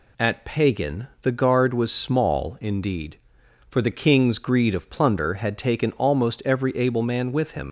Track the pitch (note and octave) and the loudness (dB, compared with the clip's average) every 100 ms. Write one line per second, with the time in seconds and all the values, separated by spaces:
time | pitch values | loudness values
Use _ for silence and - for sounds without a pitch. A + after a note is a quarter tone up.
0 | _ - A#2 - - D#3 D3 G#2+ D2+ D#2+ | _ 0 0 0 -8 2 2 2 -4 -6
1 | B2+ _ C3+ B2 C3 B2+ B2+ A#2+ A#2 - | -10 _ -4 2 2 4 2 0 -2 -4
2 | - B2+ G#2 C#2+ D2+ - G#2+ G2 G2 F2 | 0 0 2 0 -4 -8 -4 -4 -4 -6
3 | D#2 - _ _ _ _ - C3 A2+ - | -8 -14 _ _ _ _ -4 -2 -2 0
4 | D#3 C3+ B2 A2 - B2+ A#2 F#2 - - | 4 4 4 0 0 2 2 0 -6 0
5 | D3 F#2+ D#2 G2+ A2 G#2 B2+ A#2 A2+ - | 0 2 -2 -2 -4 -4 -4 0 -2 0
6 | C3 C#3 A#2 - C#3 C3 C3 - B2 A#2 | 0 2 0 -2 -2 0 -2 0 0 0
7 | A#2 B2 B2 C#3 D#3 C#3+ C3+ | -2 -2 -2 -4 -4 -8 -10